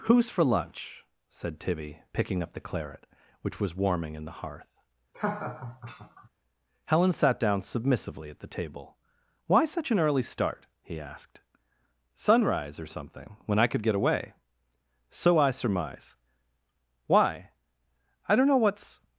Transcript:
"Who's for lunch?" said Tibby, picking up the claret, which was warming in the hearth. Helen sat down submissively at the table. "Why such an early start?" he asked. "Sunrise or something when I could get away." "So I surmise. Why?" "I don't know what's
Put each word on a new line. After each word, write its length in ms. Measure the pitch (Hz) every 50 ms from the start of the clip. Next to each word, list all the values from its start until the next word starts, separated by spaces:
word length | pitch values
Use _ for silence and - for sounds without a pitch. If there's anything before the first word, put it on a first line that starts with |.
| -
"Who's 260 | - 247 247 233 -
for 120 | - - 160
lunch?" 640 | 131 110 87 82 - - - - - - - _ _ _ _ _ _
said 300 | - - - 85 78 -
Tibby, 420 | - - 87 78 76 76 73 - _ _
picking 300 | - - 110 - 98 90
up 120 | 85 76 -
the 120 | - _
claret, 400 | - - 85 78 71 71 - - _ _ _ _ _ _ _ -
which 160 | 101 - -
was 160 | 104 87 82
warming 400 | 95 98 98 90 85 82 78 78
in 100 | 78 78
the 160 | 78 76 -
hearth. 240 | - 78 71 73 - _ _ _ _ _ _ _ _ _ _ - 214 185 165 156 156 123 120 - 123 117 - - - - - - 110 - _ - - - _ _ _ _ _ _ _ _ _ _ _
Helen 260 | - 156 170 180 185
sat 300 | 170 - - 135 120 -
down 220 | 117 104 101 98
submissively 680 | - - - 120 117 135 131 107 - - 76 78 80 76
at 80 | 76 _
the 160 | - 85 -
table. 440 | - 87 78 71 71 69 - _ _ _ _ _ _ _ _ _ _ _ -
"Why 160 | 170 233 320
such 260 | 311 - 349 - -
an 80 | 233 190
early 240 | 160 151 143 135
start?" 460 | 123 - - - 98 80 - - - _ _ _
he 200 | _ - 85 78
asked. 400 | 73 71 - - - _ _ - _ _ _ _ _ _ _ _ _ _ _ _ _ _ _
"Sunrise 640 | - - - 220 247 220 139 92 80 73 73 - -
or 80 | 80
something 500 | 76 - 80 71 - - 73 67 - 104 _ _
when 120 | - 104 104
I 80 | 117
could 160 | 123 - 123
get 140 | 104 113 101
away." 380 | 98 110 151 151 107 - - - _ _ _ _ _ _ _ _ _ _ _ _ _ _ _
"So 260 | - - - 175 175
I 140 | 160 143 135
surmise. 640 | 131 - - 117 98 90 78 69 - - - - - _ _ _ _ _ _ _ _ _ _ _ _ _ _ _ _ _ _ -
Why?" 420 | 160 208 185 104 80 80 92 - _ _ _ _ _ _ _ _ _ _ _ _ _ _ _ -
"I 80 | 202
don't 120 | 233 269 285
know 140 | 277 254
what's 380 | 226 208 196 - - - - _ _ _ _